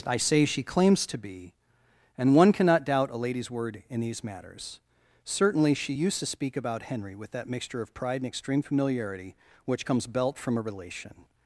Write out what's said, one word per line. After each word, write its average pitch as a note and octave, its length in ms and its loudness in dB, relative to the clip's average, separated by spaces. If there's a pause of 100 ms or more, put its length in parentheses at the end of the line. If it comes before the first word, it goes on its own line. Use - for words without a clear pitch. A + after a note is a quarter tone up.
I B2 100 0
say D3+ 280 4
she C3+ 180 -4
claims F#3 440 4
to - 100 -8
be, F#2+ 360 -14 (640)
and C3 180 6
one F#3 180 10
cannot E3 320 4
doubt C3+ 240 0
a A#2+ 80 -10
lady's A#2+ 320 -4
word A#2 400 -8
in A#2+ 100 -4
these A#2 240 -6
matters; F#2 560 -14 (460)
certainly D#3 480 2
she - 200 -2
used D#3 280 0
to D3+ 60 -4
speak C3+ 320 -6
about A#2 260 -4
Henry G2+ 320 -8
with G#2 160 -12
that A#2+ 180 -8
mixture B2 320 -6
of G#2+ 120 -8
pride C3 280 -4
and B2+ 60 -4
extreme C#3 340 -2
familiarity A#2 760 -2 (300)
which B2+ 200 -2
comes B2 240 0
belt B2+ 300 -2
from A#2+ 200 -2
a A2+ 40 -2
relation. G2 680 -12 (180)